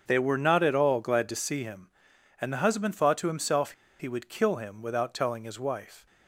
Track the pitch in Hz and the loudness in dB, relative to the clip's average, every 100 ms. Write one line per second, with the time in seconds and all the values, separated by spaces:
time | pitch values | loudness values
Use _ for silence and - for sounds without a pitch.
0 | - 127 131 135 151 170 170 135 143 123 | 2 2 2 2 4 4 4 4 4 2
1 | 113 120 113 113 - 143 113 98 90 _ | 2 0 0 -4 -4 -6 -6 -12 -18 _
2 | _ _ _ _ 123 135 196 220 208 - | _ _ _ _ -6 0 0 0 -4 2
3 | 147 156 170 160 - 147 139 - _ _ | 2 2 -2 -4 0 0 0 -8 _ _
4 | 135 120 - - 220 147 104 104 117 120 | -8 -8 -8 0 0 0 -6 -8 -4 -2
5 | 127 - 127 117 113 107 135 120 98 - | -2 -2 -2 -2 -10 -6 -6 -6 -10 -20
6 | _ _ | _ _